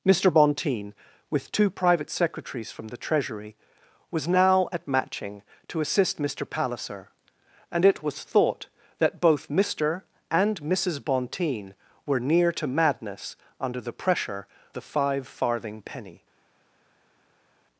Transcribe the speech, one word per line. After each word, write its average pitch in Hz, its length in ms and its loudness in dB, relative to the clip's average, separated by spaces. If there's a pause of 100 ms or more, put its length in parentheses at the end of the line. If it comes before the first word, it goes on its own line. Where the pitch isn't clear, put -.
Mister 185 280 4
Bonteen, 143 640 2 (360)
with - 240 -2
two 208 180 4
private 175 400 2
secretaries 143 640 -4
from 110 160 -12
the 113 80 -10
Treasury, 113 600 -4 (540)
was 156 200 -2
now 190 420 4
at - 160 -6
Matching 104 540 -4 (260)
to 156 140 -4
assist - 360 0
Mister 143 280 -4
Palliser; 120 640 -6 (600)
and 175 140 0
it 196 180 6
was 151 200 -4
thought - 460 2 (300)
that 156 220 0
both 160 300 4
Mister 160 560 -2 (260)
and 196 300 0
Missus 160 380 -2
Bonteen 127 760 -2 (320)
were 135 140 2
near 170 300 2
to 165 160 -6
madness 127 680 -2 (240)
under 123 220 -4
the 110 100 -6
pressure 110 540 -2 (280)
the 123 80 -8
five 139 440 -2
farthing 110 540 -4
penny. 98 400 -14 (1600)